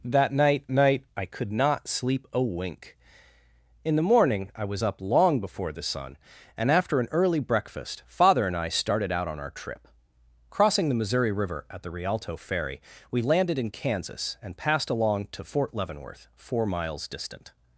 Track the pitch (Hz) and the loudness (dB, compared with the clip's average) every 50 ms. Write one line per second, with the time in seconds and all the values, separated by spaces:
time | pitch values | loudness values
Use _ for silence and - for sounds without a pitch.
0 | - 127 120 139 139 - 135 139 147 143 143 139 - - 131 135 139 135 139 131 | -4 4 4 4 4 4 4 4 6 6 4 2 -2 0 4 6 6 6 4 2
1 | 135 _ _ - 95 - - - 123 101 104 110 135 147 143 - _ - - - | -2 _ _ -8 -8 -8 -6 -6 -4 -2 0 2 2 2 2 0 _ -8 -6 -4
2 | 127 127 135 131 - _ - 127 131 113 87 85 92 92 69 _ - - - _ | -2 -2 -2 -2 -4 _ -2 -2 0 0 -2 -4 -4 -6 -6 _ -16 -20 -20 _
3 | _ - - - _ _ _ _ _ _ _ _ _ _ _ _ _ 160 151 156 | _ -20 -20 -20 _ _ _ _ _ _ _ _ _ _ _ _ _ 0 0 2
4 | 160 196 233 240 190 139 110 98 95 92 _ - 107 98 101 95 113 104 95 - | 4 4 6 6 6 4 2 -2 -2 -8 _ -6 -4 -4 -2 0 0 -2 -2 -2
5 | 95 95 117 151 185 180 151 123 98 92 - - 95 80 73 80 76 - - 76 | -4 2 4 4 6 4 4 0 -2 -6 -6 -6 -6 -6 -6 -6 -8 -6 -8 -8
6 | 67 65 - - _ - - - - - _ - 113 127 151 180 175 - 160 131 | -10 -12 -14 -18 _ -20 -20 -20 -20 -18 _ -2 0 2 2 2 2 0 0 0
7 | 120 - - 165 185 185 170 151 123 - 120 107 - - - - 62 - - - | 0 0 0 2 2 2 2 0 0 0 0 0 0 -4 -12 -10 -10 -10 -14 -14
8 | - - - - 175 190 180 131 104 92 87 85 82 82 - - - - 104 110 | -16 -20 2 4 4 6 6 4 2 0 0 -2 -2 -2 -2 -2 0 0 0 0
9 | 104 90 87 87 90 82 78 73 71 71 - - - - 62 - _ - _ _ | 0 0 -2 -2 -2 -4 -6 -6 -8 -10 -10 -12 -12 -12 -12 -12 _ -20 _ _
10 | _ _ _ _ _ _ _ _ _ _ - - 202 214 - - 175 151 123 113 | _ _ _ _ _ _ _ _ _ _ 2 4 4 4 4 2 0 2 2 0
11 | 110 98 120 127 123 110 101 101 101 85 85 73 - _ - 92 - 85 82 87 | 0 0 0 2 2 2 0 -2 -2 -2 -4 -10 -10 _ -14 -10 -10 -8 -8 -6
12 | 87 95 107 110 - - 82 - - - 95 87 78 69 67 - _ - - - | -4 -2 -2 -4 -4 -8 -10 -10 -6 -4 -4 -2 -2 -4 -6 -10 _ -20 -20 -20
13 | - _ - 123 113 131 156 180 190 160 165 139 117 107 - - - 139 110 92 | -12 _ -2 -2 2 2 2 2 2 0 0 -2 -2 -4 -6 -4 -4 -2 -2 -2
14 | 82 - - - - - - _ - 98 90 - - 151 156 147 - - 131 113 | -4 -8 -10 -10 -10 -10 -10 _ -12 -12 -12 -4 -2 0 0 0 0 -2 0 2
15 | 113 110 104 101 101 - - - 95 - - 143 135 - - 107 95 87 78 71 | 2 2 2 0 -2 -8 -10 -14 -14 -4 -2 -2 -2 -2 -4 -6 -6 -6 -6 -12
16 | 67 53 50 - - _ _ _ - - 123 117 113 104 92 87 82 80 78 73 | -12 -14 -16 -18 -20 _ _ _ -10 -4 -2 -2 0 0 0 -2 -2 -4 -4 -8
17 | - - - - - - - - - - _ _ _ _ _ | -8 -10 -10 -10 -10 -12 -12 -14 -18 -20 _ _ _ _ _